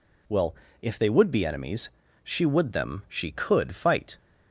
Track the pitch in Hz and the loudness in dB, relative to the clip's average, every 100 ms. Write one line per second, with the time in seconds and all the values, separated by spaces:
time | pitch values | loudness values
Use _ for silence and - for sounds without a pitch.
0 | _ _ _ 104 85 - - _ 120 - | _ _ _ 0 0 -4 -20 _ -8 0
1 | 107 131 208 135 80 71 65 107 - _ | 2 4 4 2 0 -4 -6 -4 -6 _
2 | _ _ - - 165 147 143 85 58 78 | _ _ -8 -2 2 2 0 -2 -4 -8
3 | - - 82 - - 185 65 - 170 143 | -8 -8 -8 -8 0 0 0 0 0 0
4 | - - _ _ _ | -4 -20 _ _ _